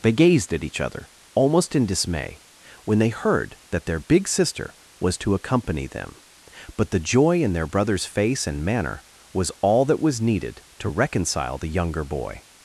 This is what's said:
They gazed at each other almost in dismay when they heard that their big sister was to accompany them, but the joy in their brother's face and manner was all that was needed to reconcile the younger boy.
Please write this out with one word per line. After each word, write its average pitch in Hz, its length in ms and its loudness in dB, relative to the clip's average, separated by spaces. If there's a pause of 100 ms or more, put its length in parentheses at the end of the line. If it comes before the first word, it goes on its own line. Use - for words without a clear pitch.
They 110 100 4
gazed 147 420 4
at 73 100 -4
each - 180 -6
other - 280 -8 (240)
almost 151 420 2
in 131 100 4
dismay 85 560 -4 (440)
when 107 140 4
they 113 100 4
heard 113 480 -2 (140)
that 87 140 -2
their 82 140 -2
big 175 280 2
sister - 480 -2 (240)
was 90 200 0
to 98 160 0
accompany 95 520 -2
them, 50 300 -12 (600)
but 104 140 -2
the 98 100 0
joy 151 420 4
in 110 100 0
their 82 140 -2
brother's 98 400 0
face 110 400 -2
and 73 180 -4
manner 90 400 -4 (280)
was 92 280 -2
all 110 240 4
that 147 160 2
was 139 200 0
needed 101 420 -2 (160)
to - 100 -6
reconcile 78 680 -2
the 80 100 -6
younger 82 360 -2
boy. 64 400 -8 (200)